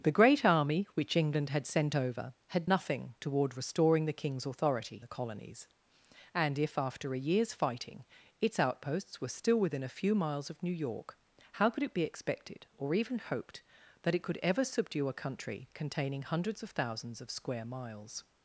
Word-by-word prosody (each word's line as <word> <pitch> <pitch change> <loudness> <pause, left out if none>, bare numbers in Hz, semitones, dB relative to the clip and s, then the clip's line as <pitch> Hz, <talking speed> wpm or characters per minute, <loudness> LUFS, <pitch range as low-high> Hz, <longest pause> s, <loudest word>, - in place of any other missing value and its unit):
The 155 - +5
great 255 - +9
army 160 +3 +5
which 155 0 0
England 150 -3 +2
had 145 -4 0
sent 150 -2 +2
over 130 -2 -1
had 180 -3 -1
nothing 150 -9 +1
toward 140 -3 0
restoring 160 +3 +4
the 150 - 0
king's 140 -3 -4
authority 125 -6 -1
the 120 - -17
colonies, 115 -4 -9 0.7
and 150 -5 +2
if, 150 0 0
after 135 0 -2
a 130 - -2
year's 195 - +2
fighting, 125 0 -3 0.3
its 225 +1 +1
outposts 145 +8 -1
were 130 - -4
still 230 - +3
within 160 -10 +1
a 130 -1 -8
few 200 +2 +3
miles 150 -8 0
of 155 -3 -13
New 175 0 -1
York, 160 -5 -6 0.3
how 215 -1 +5
could 240 +5 -3
it 285 - -1
be 170 - +1
expected - - -6
or 140 +3 -1
even 235 +5 +1
hoped - - -7 0.4
that 170 0 +1
it 175 - +1
could 175 - -4
ever 185 +10 +3
subdue 225 - -1
a 130 - -6
country 130 -4 -7
containing 140 -3 -3
hundreds 175 +10 -2
of 220 - -9
thousands 120 -6 -4
of 125 -3 -13
square 125 -7 -5
miles? 115 -4 -9
150 Hz, 180 wpm, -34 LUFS, 130-175 Hz, 0.7 s, great